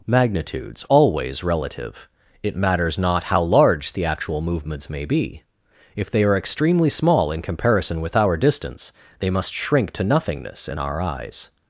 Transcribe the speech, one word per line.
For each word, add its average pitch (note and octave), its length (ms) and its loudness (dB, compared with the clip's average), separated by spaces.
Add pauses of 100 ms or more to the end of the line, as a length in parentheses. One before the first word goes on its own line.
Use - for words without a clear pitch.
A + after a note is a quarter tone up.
Magnitudes A#2+ 800 0
always D#2 540 4
relative. C#2+ 680 -4 (320)
It G#2 160 -4
matters F2 400 0
not F2+ 280 0
how F2+ 180 2
large F#2 500 4
the F2+ 120 -2
actual D#2 360 -4
movements D#2 480 -4
may D2 160 -6
be; - 380 -4 (520)
if G2+ 140 -4
they G#2+ 140 2
are G2+ 120 4
extremely D#3+ 540 2
small C3 420 2
in D#2+ 120 -4
comparison F2 580 0
with E2 160 -2
our G2 200 4
distance, E2+ 540 -2 (280)
they F#2 100 -2
must F#2 240 -2
shrink - 380 0
to - 120 -4
nothingness E2 640 -2
in D2+ 120 -6
our D2 240 -4
eyes. C2 480 -6 (200)